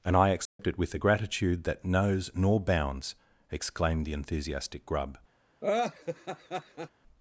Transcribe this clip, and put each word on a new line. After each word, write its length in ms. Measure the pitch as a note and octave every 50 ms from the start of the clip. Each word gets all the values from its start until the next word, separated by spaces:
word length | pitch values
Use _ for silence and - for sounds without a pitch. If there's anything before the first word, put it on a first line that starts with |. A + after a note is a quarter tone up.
| _
"And 140 | F#2 F2+
I 120 | F#2 F#2+ G2
accept 380 | F#2+ E2+ - _ _ - -
it 100 | F2+ -
with 180 | - F2 - -
a 40 |
gratitude 680 | D2+ - G2+ G#2 G#2 A2 - - - G2+ F2+ F2 E2+ E2
that 200 | F2+ - - -
knows 460 | F#2 F#2 F#2 G2 G2+ G2 F#2+ F#2 -
nor 280 | - F2+ F#2+ G2 G#2+ A2
bounds," 560 | F#2 G2 F#2 D#2+ D2 C#2 C#2 C2+ - - - _ _ _ _ _ _ _
exclaimed 560 | D2+ D2 - - _ - F2 D#2+ D#2+ D#2+ D2+
the 60 | D2+
enthusiastic 760 | D2+ D2 D2 - E2 D#2 C#2+ D#2 C#2+ C#2 - - - C#2 _
Grub. 320 | - E2 C#2+ C#2 C#2 C2+ - - _ _ _ _ _ _ _ - - G3+ A#3 A#3+ F#3+ - - - E3+ D#3+ - - - E3+ - - - F3+ F3+ - - _ - E3 D3+ _ _ _ - _ _